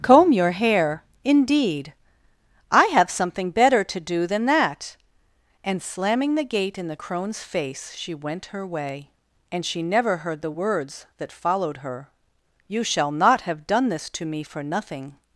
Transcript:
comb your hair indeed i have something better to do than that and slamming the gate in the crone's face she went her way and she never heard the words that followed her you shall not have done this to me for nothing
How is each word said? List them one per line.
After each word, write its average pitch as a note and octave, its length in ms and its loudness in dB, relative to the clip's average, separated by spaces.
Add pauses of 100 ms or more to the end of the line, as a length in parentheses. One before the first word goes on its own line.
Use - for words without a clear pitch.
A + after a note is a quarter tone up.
comb D#4 300 8
your F3+ 200 4
hair F3 520 0 (200)
indeed B3+ 680 2 (760)
i B3+ 140 8
have E4 260 4
something F#3 400 -2
better A#3+ 320 4
to F#3+ 160 -6
do E3+ 260 -2
than G#3 220 -2
that C4 480 0 (680)
and F#3+ 200 -4
slamming A#3 500 -2
the D4+ 100 0
gate G3 360 -4
in F3 80 -8
the D#3 80 -6
crone's G3 500 -8
face C#3 500 -8
she - 200 -10
went D3+ 420 -10
her G3 100 -8
way C#3+ 440 -8 (420)
and F3 140 -4
she E3+ 160 -6
never G3 360 0
heard D#3 220 -6
the D#3 120 -6
words D#3+ 580 -4 (100)
that - 160 -10
followed E3+ 460 -4
her C3 320 -10 (560)
you A3 160 -4
shall D3 280 -2
not G3 380 4
have D#3 160 -6
done A#3+ 240 0
this D#3+ 220 -6
to - 160 -8
me D#3 160 -6
for D3 200 -10
nothing C#3+ 540 -8 (180)